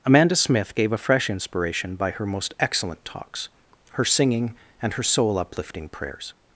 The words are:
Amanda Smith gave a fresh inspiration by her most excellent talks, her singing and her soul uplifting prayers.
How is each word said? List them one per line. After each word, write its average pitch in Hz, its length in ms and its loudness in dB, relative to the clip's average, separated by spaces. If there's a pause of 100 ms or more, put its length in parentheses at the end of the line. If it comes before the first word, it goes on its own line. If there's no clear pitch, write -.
Amanda 160 320 6
Smith 117 380 2
gave 107 180 0
a 110 60 0
fresh 131 320 2
inspiration 92 640 -4
by 95 160 -2
her 107 140 -6
most 98 340 -4
excellent - 460 -4
talks, - 440 -12 (420)
her 120 140 0
singing 120 500 2 (260)
and 113 120 -2
her 123 100 -4
soul 110 340 2
uplifting 87 520 -6
prayers. - 440 -10 (220)